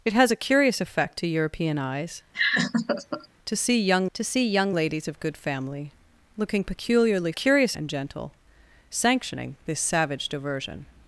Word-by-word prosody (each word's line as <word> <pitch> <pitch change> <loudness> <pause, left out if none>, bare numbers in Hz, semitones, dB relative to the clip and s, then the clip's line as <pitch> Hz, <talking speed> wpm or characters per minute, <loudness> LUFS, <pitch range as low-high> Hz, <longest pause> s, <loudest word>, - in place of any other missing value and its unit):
It 225 - 0
has 250 +1 +7
a - - +3
curious 270 -2 +4
effect 185 - -2
to 175 - -2
European 160 -1 -1
eyes, 140 +4 -6 1.2
to 215 - -3
see 240 +2 +3
young 185 -2 +3
to 230 - -4
see 255 +3 +1
young 195 -2 +2
ladies 155 -1 -1
of 155 - -8
good 155 -2 -5
family, 140 0 -6 0.5
looking 215 -2 -1
peculiarly 195 -2 +1
curious 270 - +4
and 155 - -5
gentle, 140 0 -7 0.6
sanctioning, 240 - 0
this 160 -2 -3
savage 155 -5 +1
diversion. 140 -2 -7
170 Hz, 145 wpm, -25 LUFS, 150-225 Hz, 1.2 s, has